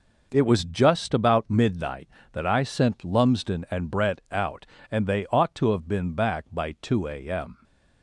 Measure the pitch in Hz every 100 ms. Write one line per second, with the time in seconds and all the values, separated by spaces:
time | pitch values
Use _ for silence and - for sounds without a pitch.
0 | _ _ _ 135 120 117 87 85 135 170
1 | - 127 101 113 - 104 117 87 73 65
2 | - - _ - 85 117 135 - 127 104
3 | 87 107 123 120 - 90 87 90 85 98
4 | 104 90 _ 95 90 - - - - 110
5 | 98 101 95 127 170 - 123 101 80 101
6 | 90 80 110 80 - 85 78 76 - 120
7 | 78 73 67 90 65 - _ _ _ _